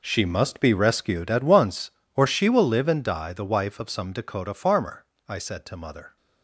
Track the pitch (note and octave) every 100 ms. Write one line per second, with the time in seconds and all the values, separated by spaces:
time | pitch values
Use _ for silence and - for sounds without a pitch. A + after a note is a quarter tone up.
0 | - - F2+ F2+ C3+ - C3+ F#2+ G#2+ -
1 | - F2 F2 A#2 C#3 G3 G#2+ - - _
2 | _ - C3+ - G3+ B3 D3+ A2+ C#3+ D#3+
3 | A2 E2 D#2+ F2+ G2 G#2 G2+ - A2+ -
4 | F#2 F#2+ - G#2 F#2+ G2 F3+ G3+ G2+ -
5 | _ _ - G2 - F2+ - F2+ E2 D2+
6 | - _ _ _